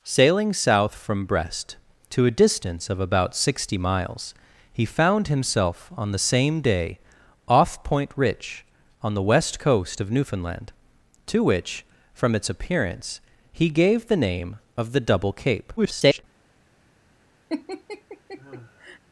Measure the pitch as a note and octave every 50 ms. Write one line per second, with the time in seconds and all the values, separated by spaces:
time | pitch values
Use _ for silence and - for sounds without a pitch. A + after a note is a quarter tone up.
0 | _ - - - C3 D3+ F3 G3+ G#3+ G#3+ F#3 - - C3 A2 G2+ G#2 G#2+ - -
1 | - - G#2+ G2 G2 F#2 G2+ F2 D#2 - - - - - - - _ _ _ _
2 | _ _ - - B2 B2 A2+ - G#3 G#3+ - - - F#2+ E2+ E2+ - - G2 F#2
3 | F#2+ F2+ G2+ F#2+ F2+ F2+ - - - D3 C#3 - - - A2 F#2 F2+ F#2 F#2+ F#2
4 | F2 - - - - - - - - _ _ _ _ _ - - A2+ - - -
5 | D#3+ F3+ G3+ G#3+ G3+ C#3+ D3+ C3+ B2+ - - A2+ F#2+ F2 F2 - - - - -
6 | G#2+ G#2 G2+ F#2+ - - - B2 C3 D3 D#3 D#3+ C3+ B2 G2 F2 E2+ E2+ - _
7 | _ _ _ _ _ _ _ _ _ - A#2+ C3+ E3 - - - - - D3+ C#3+
8 | C#3+ - - C3+ C3+ A2 - - - - - - - _ _ _ _ _ _ _
9 | - G#2+ G#2 G2+ F#2+ G2+ A#2 D3+ D#3 - - - - D3+ B2+ G2+ F2+ - - -
10 | G#2+ G2 A2+ C3+ C#3 - - F#2+ F2 E2+ F2 F#2 G#2+ - - _ _ _ _ _
11 | _ _ _ _ _ - - A3 A#3 D3+ G2 F2 - - - - - _ _ _
12 | _ _ _ - - A#2+ A2+ G#2 - - A#2 - - - F3+ E3+ A2+ F2 - -
13 | - - - - _ _ _ _ _ _ - - D#3+ E3+ D3 D#3+ F3 F#3+ A3+ A#3+
14 | A3+ - A3+ F3 A#2+ F#2 F2+ F2+ F2 F2+ G#2 - _ _ _ - A#2 A2+ B2 C#3
15 | A#2 - G#2+ G2 G#2 G2 - - - D3 A2 G2+ - - - - G#3 - - -
16 | - - F#3+ - _ _ _ _ _ _ _ _ _ _ _ _ _ _ _ _
17 | _ _ _ _ _ _ _ _ _ _ D#4+ - - - F#4+ - _ - G#4 G4+
18 | _ _ G4 G4 _ _ G4 - C3 C#4 C4+ - A#2 A2+ _ _ - - - _
19 | _ _